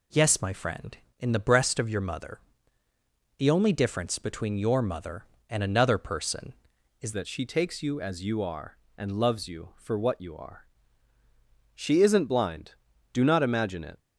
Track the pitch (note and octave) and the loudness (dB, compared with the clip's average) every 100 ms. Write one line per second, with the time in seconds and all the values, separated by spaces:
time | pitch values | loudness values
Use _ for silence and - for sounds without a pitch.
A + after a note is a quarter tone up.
0 | _ D3 D#3 - F#2+ G2 F2+ - G#2+ - | _ 2 4 2 0 -4 -8 -8 -12 -16
1 | _ _ B2 A2+ G#2 B2 B2 - A2+ G#2 | _ _ -2 0 4 4 4 -2 0 -2
2 | F#2+ D#2 - - _ _ _ _ _ _ | -2 -6 -10 -16 _ _ _ _ _ _
3 | _ _ _ _ C#3 E3 G#3+ D3+ A#2+ - | _ _ _ _ 2 4 2 2 0 0
4 | F2+ - A2 - G#2+ G#2 G#2+ C3 G#2+ D#2+ | -6 -6 -6 -4 -4 0 0 2 0 -4
5 | D#2+ F2+ - _ _ A2 G2 G#2 C3 G#2 | -8 -12 -14 _ _ -4 2 4 4 2
6 | - E2 - - - - _ _ _ _ | 0 -6 -4 -6 -10 -18 _ _ _ _
7 | A2+ G#2+ - - B2+ D#3+ F3 - D3+ C#3+ | -8 -6 -6 -6 -2 -2 -2 -4 -6 -4
8 | G2 F2 G2 A2 F#2 D2+ - _ _ - | -6 -4 -4 -2 -2 -6 -12 _ _ -10
9 | G2+ G2+ A#2+ A2 - E2 F2 _ - G#2+ | -6 0 0 0 -8 -12 -14 _ -6 -2
10 | A#2 - F2+ D2+ - - _ _ _ _ | -2 -2 -10 -12 -16 -18 _ _ _ _
11 | _ _ _ _ _ _ _ - - D#3+ | _ _ _ _ _ _ _ -12 2 4
12 | G3+ G#3 C3+ B2+ G2 D#2+ - _ _ _ | 6 4 4 0 0 -4 -14 _ _ _
13 | _ B2 C3 E3 C3 A#2 A2 F2+ D2+ E2 | _ 2 4 4 2 0 -2 -4 -10 -16
14 | _ | _